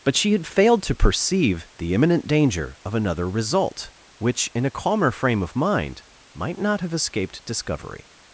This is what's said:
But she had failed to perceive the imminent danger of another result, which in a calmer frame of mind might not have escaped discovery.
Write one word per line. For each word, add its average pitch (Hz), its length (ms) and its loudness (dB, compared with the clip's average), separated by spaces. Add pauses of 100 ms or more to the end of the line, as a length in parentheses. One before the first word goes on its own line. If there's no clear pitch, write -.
But - 120 0
she 214 160 2
had 190 160 0
failed 214 360 4
to - 120 -2
perceive 101 720 2 (100)
the 85 160 -2
imminent 151 340 2
danger 101 560 2
of 101 120 -6
another 90 340 -2
result, 113 640 -2 (260)
which - 360 -2
in 123 120 0
a 135 40 0
calmer 180 420 0
frame 117 300 0
of 85 140 -4
mind 123 480 -2 (300)
might 156 240 -6
not 208 240 -2
have 170 120 -4
escaped - 500 -4
discovery. - 640 -8 (260)